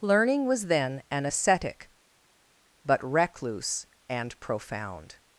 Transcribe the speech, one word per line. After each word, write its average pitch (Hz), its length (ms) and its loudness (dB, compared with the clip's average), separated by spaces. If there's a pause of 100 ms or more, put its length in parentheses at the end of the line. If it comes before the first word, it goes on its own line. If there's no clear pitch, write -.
Learning 233 440 4
was 247 180 0
then 135 460 0
an 143 160 -2
ascetic, - 640 0 (960)
but 139 160 2
recluse 131 880 -2 (220)
and 120 320 -6
profound. 104 800 -8 (200)